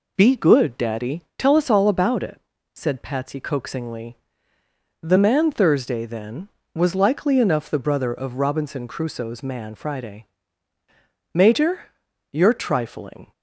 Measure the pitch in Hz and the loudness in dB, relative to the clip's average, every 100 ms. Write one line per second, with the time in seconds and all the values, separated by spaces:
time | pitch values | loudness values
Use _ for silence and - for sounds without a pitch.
0 | _ - 214 262 160 262 165 120 117 113 | _ 4 4 6 6 6 4 -2 -2 -2
1 | 123 165 _ - 269 302 294 208 202 190 | -4 -6 _ -2 2 2 2 2 2 2
2 | 190 240 117 - _ _ _ - 156 131 | 0 0 -6 -10 _ _ _ -6 -6 -6
3 | - 135 127 135 - 143 - 131 120 113 | -6 -8 -6 -12 -6 -6 -4 -8 -8 -10
4 | 117 - _ _ _ _ _ _ _ _ | -12 -16 _ _ _ _ _ _ _ _
5 | 160 185 202 269 320 - 180 143 127 117 | 2 4 4 4 0 2 2 2 -2 -6
6 | 113 113 107 120 202 _ _ 160 175 190 | -4 -8 -8 -12 -14 _ _ -2 -2 2
7 | 202 294 285 262 220 156 - 147 123 143 | 0 0 0 2 2 0 -2 -4 -2 -2
8 | 127 120 131 123 139 151 151 127 120 - | -2 -4 -6 -2 -2 -2 -6 -8 -10 -6
9 | 165 - 113 120 135 127 107 107 151 143 | -6 -6 -8 -6 -8 -8 -10 -8 -8 -6
10 | 117 104 - _ _ _ _ _ _ _ | -10 -14 -20 _ _ _ _ _ _ _
11 | _ _ _ 165 202 233 311 370 - _ | _ _ _ 4 4 4 0 -2 -12 _
12 | _ _ _ 151 185 240 - 139 117 - | _ _ _ 2 2 2 -2 -2 -2 -10
13 | 101 - 113 _ | -14 -16 -20 _